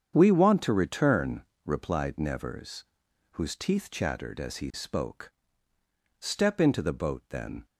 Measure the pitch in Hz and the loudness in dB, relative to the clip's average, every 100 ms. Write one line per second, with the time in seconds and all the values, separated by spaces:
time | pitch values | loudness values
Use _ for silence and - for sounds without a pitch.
0 | _ 156 202 175 196 202 - 101 87 - | _ 6 8 8 6 4 2 2 0 2
1 | 147 104 67 60 _ _ - 71 - 82 | 2 2 0 -6 _ _ -6 -4 -2 -2
2 | 69 67 73 65 64 - - - _ _ | -2 -4 -4 -4 -8 -10 -14 -16 _ _
3 | _ _ _ - 80 - - 196 - - | _ _ _ -8 -6 -4 -2 -4 -4 -4
4 | 87 64 58 73 64 - 69 - - 87 | -4 -4 -10 -8 -10 -8 -10 -10 -6 -6
5 | 60 - - _ _ _ _ _ _ _ | -6 -10 -20 _ _ _ _ _ _ _
6 | _ _ - - 202 202 156 120 82 67 | _ _ -10 0 0 4 2 4 -2 -2
7 | 80 65 _ 67 55 58 - | -4 -6 _ -10 -8 -12 -14